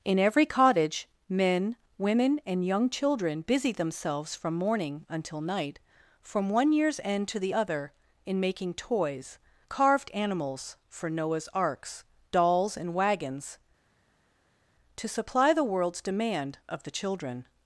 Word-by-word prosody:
In 190 -1 +2
every 215 +11 +6
cottage 250 - +4 0.2
men, 190 +3 +2 0.2
women 245 +9 +3
and 180 -2 -2
young 195 +7 +2
children 235 - 0
busy 260 - +1
themselves 160 -4 -4
from 165 -1 -4
morning 170 -5 -2
until 160 -1 -7
night, 160 -4 -4 0.4
from 200 -2 -2
one 245 +8 +4
year's 305 -1 +2
end 200 0 -1
to 215 +3 -3
the 190 -1 -2
other, 155 -10 -2 0.3
in 190 0 -1
making 185 -2 -2
toys; 150 - -3 0.3
carved 275 0 +4
animals 175 -11 -4
for 170 - -7
Noah's 160 0 -3
Arks, 190 -1 -3 0.3
dolls 180 +2 +3
and 170 0 -6
wagons, 165 -9 -1 1.4
to 225 - -7
supply 255 +7 +3
the 315 -3 +2
world's 180 -4 -1
demand 195 -9 -3
of - - -8
the 150 - -11
children. 145 -9 -5
190 Hz, 135 wpm, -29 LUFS, 160-220 Hz, 1.4 s, every